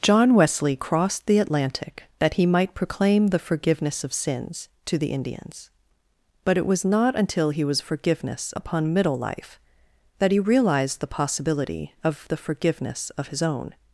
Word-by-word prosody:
John 230 +5 +7
Wesley 150 - +4
crossed 170 - -1
the 210 -1 +6
Atlantic 150 -5 -2
that 155 0 +2
he 180 -2 +3
might 180 +1 +2
proclaim 200 +3 +2
the 190 -3 +2
forgiveness 160 -3 -1
of 140 - -7
sins 150 +2 -4 0.2
to 170 - -1
the 150 -2 -3
Indians; 130 -2 -8 0.7
but 185 0 +3
it 180 - +1
was 190 -2 +1
not 220 +6 +3
until 180 -7 +1
he 155 +1 -2
was 145 -1 +1
forgiveness 160 +3 -3
upon 160 -2 -2
middle 170 -7 +2
life 125 0 -9 0.6
that 195 -1 +2
he 200 - +4
realized 200 - +2
the 150 - -5
possibility 145 - -3
of 160 -2 -2
the 160 - -2
forgiveness 160 +1 -3
of 140 - -5
his 140 +3 -4
own. 155 -6 -3
160 Hz, 165 wpm, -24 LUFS, 145-190 Hz, 0.7 s, John